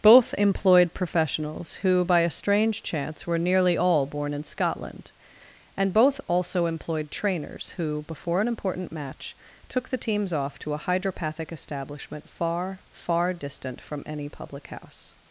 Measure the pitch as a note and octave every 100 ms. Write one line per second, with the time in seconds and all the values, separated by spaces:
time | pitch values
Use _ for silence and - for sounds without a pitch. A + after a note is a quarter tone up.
0 | G#3+ B3 A#3 - G3+ F#3+ F#3+ F3+ F3 -
1 | F3+ F3 D#3+ - D3+ E3+ E3+ - F#3+ F3+
2 | F3+ F3 E3+ - - G3+ A3 G#3+ - D#3
3 | C#3 D#3 - E3+ E3+ F#3 F3+ F3 F3+ D#3+
4 | C#3 D3 D3 D3 D3+ - F3 - - -
5 | - _ - - - - - - G3 F#3
6 | C4+ C4+ - F3+ F3 F3+ E3+ E3 - D#3
7 | D3+ - G3+ F3+ D3 - - - D#3 D3+
8 | D3+ D#3 - F3 A#3 A3+ G3 F3 F#3 D#3+
9 | C#3 - - - - - - B3+ - B3+
10 | - G#3 G3 D#3+ C#3+ - - D3 - F#3
11 | F#3+ - D#3 D#3+ D#3+ E3 - C#3 C3+ D3
12 | - D3+ - - E3 E3+ F#3 F#3+ - -
13 | - E3+ F3 F3+ C#3+ - C3 B2 - D3
14 | - D3+ D3 - - C#3 - - D3 -
15 | - - _